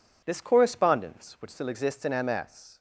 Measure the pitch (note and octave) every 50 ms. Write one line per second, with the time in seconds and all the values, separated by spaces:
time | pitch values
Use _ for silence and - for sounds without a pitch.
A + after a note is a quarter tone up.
0 | _ _ _ _ _ - E3+ - _ - B3 A#3+ B3 A#3+ - - F#3+ E3+ D#3 A#2+
1 | F#2 D#2+ - - - - - _ - - - - C#3+ B2 B2 A2+ C3+ C3+ C3+ -
2 | - D3 C3+ B2+ B2+ B2 A#2 G2 - _ _ - - - - _